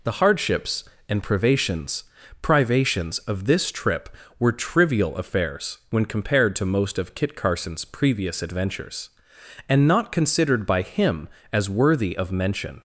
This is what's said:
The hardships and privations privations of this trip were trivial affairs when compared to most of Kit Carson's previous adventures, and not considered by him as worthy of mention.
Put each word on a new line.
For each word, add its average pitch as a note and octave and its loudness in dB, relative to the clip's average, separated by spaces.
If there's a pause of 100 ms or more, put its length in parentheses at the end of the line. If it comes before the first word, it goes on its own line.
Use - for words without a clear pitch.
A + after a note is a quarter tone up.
The A2+ -2
hardships - 0 (240)
and G#2 0
privations G2 0 (360)
privations B2 2
of G2 -6
this D#3 2
trip - -4 (300)
were A#2+ 4
trivial A#2+ 2
affairs E2+ -4 (140)
when A2+ 2
compared A2 0
to G2+ -4
most G2 0
of F2+ -6
Kit - -4
Carson's F2 -4
previous G2+ -2
adventures, F2+ -6 (580)
and C#3 6
not G#3+ 2
considered C#3+ 2
by F#2 2
him F2+ -2 (240)
as G#2 0
worthy A2+ 2
of F2+ -4
mention. F#2 -2 (180)